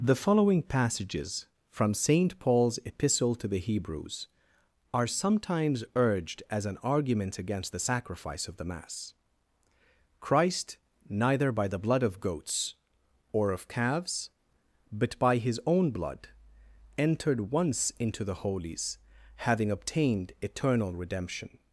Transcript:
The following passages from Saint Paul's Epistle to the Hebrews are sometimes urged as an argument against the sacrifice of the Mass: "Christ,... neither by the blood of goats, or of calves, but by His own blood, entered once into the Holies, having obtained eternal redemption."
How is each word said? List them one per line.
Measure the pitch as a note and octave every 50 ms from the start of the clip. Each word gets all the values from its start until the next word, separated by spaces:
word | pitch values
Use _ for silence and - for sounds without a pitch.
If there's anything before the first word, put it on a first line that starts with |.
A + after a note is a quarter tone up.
| A#2+
The | A#2+ C3+
following | - - G3 G#3 G#3+ G#3 G3+ G3 E3 -
passages | - - C3 B2 A2+ - - G2+ F#2+ - D#2+ C#2 - - - - _ _ _ _ _
from | - - G#2+ G#2+ G#2
Saint | - - - D3 E3+ F#3 F3+ - -
Paul's | - C3+ A#2+ A#2+ A#2+ A#2+ A2+ - -
Epistle | G#2 - - - C#3+ - - B2+ A#2+ A#2+
to | - -
the | G#2 G2 F#2
Hebrews | F2 - G#2+ G#2 F2+ - D#2+ D2+ D#2+ D#2+ - - - _ _ _ _ _ _ _ _ _ _ _ _ _ -
are | B2 A#2+
sometimes | A2+ - - - G3 A3 G#3 - - F3+ E3 D#3 D3+ C#3 A#2 A2 - _
urged | B2 B2 A#2 G2+ F#2+ E2+ - - - - -
as | G#2+ G#2+ G2
an | G#2 F#2+ -
argument | - B2 C#3 D3+ D3 B2+ A#2+ G#2+ G2 F#2+ -
against | - F#2 F#2 G#2 F#2+ F#2+ -
the | - F2+ -
sacrifice | - B2 A#2+ - - F2 - - D#2+ D2 - -
of | - F2+
the | - F2
Mass: | F2 F2 D#2+ E2 - - - - - _ _ _ _ _ _ _ _ _ _ _ _ _ _ _ _ _ _ _ _ _ _
"Christ,... | - - C#3 D3 E3+ F#3 F3+ - - - - _ _ _ _ _ _ -
neither | G#2 G2+ A#2 C3 C#3 B2+ C#3+ C3+
by | A#2 G#2+ G2+
the | F#2+ G2 F#2
blood | G2 A2 B2+ C3
of | B2+ G#2+ F#2 -
goats, | - G2 E2+ D2+ - - - - - - - _ _ _ _ _ _ _ _ _ _ _ -
or | G#2+ G#2 G2+
of | F#2+ - -
calves, | - - - A#2+ B2 C#3 E3+ F3+ - - - - - _ _ _ _ _ _ _ _ _ _ _ _
but | A2 G#2 A#2+ A#2+ - -
by | C3 B2 B2
His | B2 A2 B2 A2+ - -
own | D#3+ E3+ F#3 F#3 D3+
blood, | G#2+ F#2+ D#2+ C#2+ C2 - - - - - - - - - - - - - - - -
entered | - D3 D#3+ D#3+ - - D#3 C3+ A#2 G#2 F#2
once | C3+ D#3+ F3+ E3+ A#2+ - - - - -
into | A#2+ A2+ - - A2
the | G2 F#2
Holies, | - - G2+ F#2+ F#2+ E2 E2 - - - - - - - - - - - - - - - B2
having | A#2 A2 A2 G#2
obtained | G2+ - - - - D#3+ D3+ C3 A2+ G2 F#2 - - _
eternal | - G2+ _ - - C3+ B2+ A#2 G#2+ F#2 F2+
redemption." | F2 F2+ F2 G2 F#2 F2+ F2+ - - - - - _ _ _